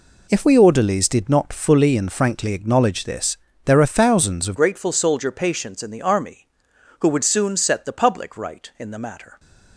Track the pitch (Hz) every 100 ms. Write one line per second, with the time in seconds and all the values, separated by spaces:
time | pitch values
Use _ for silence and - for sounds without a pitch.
0 | _ _ _ 202 294 262 190 135 104 95
1 | - 123 101 143 - - - 147 147 120
2 | 95 - 123 113 107 95 104 123 117 87
3 | - 62 - - _ _ - 139 147 -
4 | 233 214 101 87 92 98 165 190 185 -
5 | 170 139 131 - 180 160 113 95 113 110
6 | 180 202 107 - _ _ _ _ _ _
7 | 170 147 123 208 202 196 - 131 - -
8 | 240 185 - - 92 82 - _ 110 107
9 | 117 87 - - _ _ _